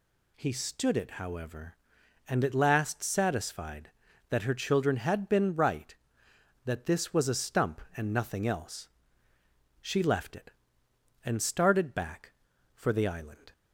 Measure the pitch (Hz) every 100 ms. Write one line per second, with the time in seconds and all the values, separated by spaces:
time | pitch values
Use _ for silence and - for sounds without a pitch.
0 | _ _ _ _ 147 127 - - 262 151
1 | 85 - 90 87 80 78 80 _ _ _
2 | _ _ - 127 131 131 143 147 151 -
3 | - - 190 131 - - 78 76 76 _
4 | _ _ _ 120 110 127 - 143 139 131
5 | 120 202 196 202 196 160 147 80 - -
6 | _ _ _ _ _ _ 123 123 - 170
7 | - 170 135 123 - 185 104 80 - -
8 | 107 113 113 98 110 90 - - - _
9 | _ _ _ _ _ _ _ _ - 196
10 | 165 98 - 98 - _ _ _ _ _
11 | _ _ - 117 - - 180 196 156 -
12 | 82 - - _ _ _ _ _ 117 110
13 | 104 85 76 - - _ _